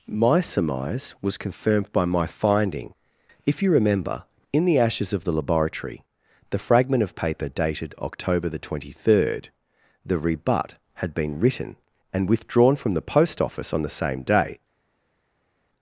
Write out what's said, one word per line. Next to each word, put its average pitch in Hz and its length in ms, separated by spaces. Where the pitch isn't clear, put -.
My 117 340
surmise 78 800
was 98 160
confirmed 104 560
by 92 120
my 87 220
finding, 101 680
if 147 180
you 196 80
remember, 101 520
in 160 140
the 165 140
ashes 113 340
of 92 100
the 87 80
laboratory, 78 720
the 101 100
fragment 127 460
of 92 120
paper 80 340
dated 80 500
October 87 500
the 80 100
twenty 73 460
third. 76 440
The 90 120
rebut 82 580
had 82 180
been 76 260
written 87 360
and 95 180
withdrawn 120 460
from 107 200
the 78 60
Post - 380
Office - 340
on 80 80
the 73 140
same 67 280
day. - 360